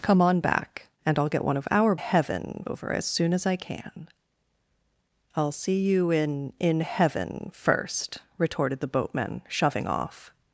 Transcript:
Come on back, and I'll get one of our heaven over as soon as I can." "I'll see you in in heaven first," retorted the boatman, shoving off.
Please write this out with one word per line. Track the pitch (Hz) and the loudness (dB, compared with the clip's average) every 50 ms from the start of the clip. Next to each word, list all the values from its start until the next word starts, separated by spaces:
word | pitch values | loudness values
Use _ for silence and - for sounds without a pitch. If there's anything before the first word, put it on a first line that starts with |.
Come | - - 202 180 | 4 6 6 6
on | 180 180 185 175 | 6 6 4 2
back, | - - - - - _ _ - - _ _ _ _ | 2 2 2 0 0 _ _ -20 -20 _ _ _ _
and | 156 151 | 0 0
I'll | 147 147 151 | 2 0 0
get | - 147 - | 0 -2 0
one | 143 139 | 0 -2
of | 139 143 - | -2 -2 0
our | - 208 220 226 190 | 2 4 4 4 2
heaven | 156 - - - 170 143 - - 90 - - - - | 0 -2 2 2 2 2 2 -4 -4 -4 -6 -10 -10
over | - - - - - - | -8 -8 -8 -8 -6 -4
as | - - - | -4 -4 -4
soon | - - - 170 170 | -4 -2 0 2 2
as | 180 185 - | 2 0 0
I | 196 185 | -2 -2
can." | 180 - - - - - - _ - 160 - _ _ _ _ _ _ _ _ _ _ _ _ _ _ _ _ _ _ _ _ _ _ _ _ _ | -2 -6 -10 -12 -12 -12 -16 _ -16 -18 -18 _ _ _ _ _ _ _ _ _ _ _ _ _ _ _ _ _ _ _ _ _ _ _ _ _
"I'll | 160 151 147 | -2 -2 -2
see | 143 - - - 190 196 | -2 -4 -2 0 0 2
you | 190 196 190 185 180 170 | 2 2 4 4 4 4
in | 165 156 156 151 143 139 139 135 - _ | 2 2 2 0 -2 -4 -6 -8 -6 _
in | - 170 160 160 | 2 2 2 2
heaven | 160 - - - 180 151 - - 90 - - - - - | 0 -2 2 2 2 2 2 -2 -4 -4 -6 -8 -10 -12
first," | - - - - - - - - - - - - - - - _ _ | -14 -2 2 2 2 2 0 -6 -8 -8 -8 -8 -12 -16 -16 _ _
retorted | - 170 156 - - 147 131 135 135 | -2 -2 -2 0 -2 -2 -2 -2 -4
the | 147 | -6
boatman, | 135 - 135 113 - - 127 - - - - - - | -2 -2 -2 -2 -2 -4 -4 -4 -4 -6 -10 -10 -8
shoving | - - 156 143 - 104 - | -2 0 0 0 0 -2 -2
off. | - - - - - - - - - _ _ _ _ | -2 -2 -2 -4 -6 -8 -16 -20 -20 _ _ _ _